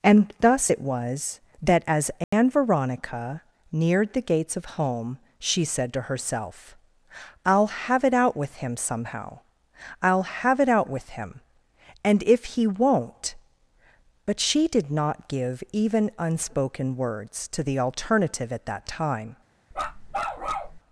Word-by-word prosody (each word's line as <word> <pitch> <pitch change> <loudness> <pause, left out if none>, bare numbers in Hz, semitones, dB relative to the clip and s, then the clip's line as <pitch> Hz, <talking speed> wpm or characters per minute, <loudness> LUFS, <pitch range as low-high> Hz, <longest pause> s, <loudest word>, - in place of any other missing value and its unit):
And 205 0 +8
thus 255 +3 +6
it - - +2
was 130 +1 -4 0.2
that 170 +1 +4
as 150 -2 +2
Ann 215 +8 +4
Veronica 135 - -1 0.3
neared 175 +6 +2
the 260 - 0
gates 165 -5 -1
of 185 - -6
home, 125 -4 -4 0.2
she 175 -3 +2
said 125 -4 -2
to 135 -2 -3
herself: 135 0 -6 0.7
"I'll 195 +3 +6
have 255 +4 0
it 265 - +5
out 245 -6 +4
with 145 -1 -4
him 125 -3 -6
somehow. 120 -1 -5 0.6
I'll 185 +1 +4
have 260 +8 +1
it 275 - +5
out 215 -6 +4
with 135 -2 -7
him. - - -12 0.6
And 205 -2 +5
if 240 +1 +5
he 235 - -1
won't" 240 +6 +1 0.9
But 205 0 -2
she 310 +2 +4
did 225 - +1
not 150 0 -2
give 125 -2 -5
even 215 0 +1
unspoken 150 -4 -2
words 115 -4 -5
to - - -4
the 140 -3 -1
alternative 130 - 0
at 115 - -9
that 100 -2 -7
time. 125 -7 -4
160 Hz, 140 wpm, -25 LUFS, 130-210 Hz, 0.9 s, And